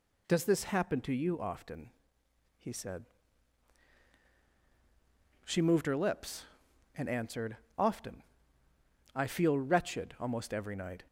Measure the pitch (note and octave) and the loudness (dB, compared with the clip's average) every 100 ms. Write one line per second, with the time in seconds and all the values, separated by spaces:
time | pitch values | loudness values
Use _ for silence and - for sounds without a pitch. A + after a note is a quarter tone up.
0 | _ _ - E3+ - F#3+ - F#3+ F3 C3+ | _ _ 2 2 4 2 2 0 2 -2
1 | - B2+ E3+ E3+ G2+ E2 - D#2+ D#2 _ | 0 0 0 0 -2 -6 -8 -12 -12 _
2 | _ _ _ _ _ _ - - G2+ F2+ | _ _ _ _ _ _ -10 -8 -8 -8
3 | A2+ _ _ _ _ _ _ _ _ _ | -12 _ _ _ _ _ _ _ _ _
4 | _ _ _ _ _ _ _ _ _ _ | _ _ _ _ _ _ _ _ _ _
5 | _ _ _ _ - F3+ E3 E3 C#3+ C3+ | _ _ _ _ -2 2 6 4 4 0
6 | F#3+ - - - - - _ _ _ - | 0 -2 -8 -12 -16 -20 _ _ _ -6
7 | C3 A#2+ A2+ B2 A2+ A2 _ - G#3 - | -2 -2 -2 -4 -6 -8 _ 0 0 0
8 | - - - _ _ _ _ _ _ _ | -12 -16 -20 _ _ _ _ _ _ _
9 | - C3 C3+ - E3+ C#3+ C3 F3 - A2+ | -8 -4 -2 4 4 4 4 4 4 -6
10 | E2 - B2 A#2 - G#2+ G#2 G2 F2+ F#2 | -6 -6 -4 -2 -2 -4 -4 -6 -6 -10
11 | - | -14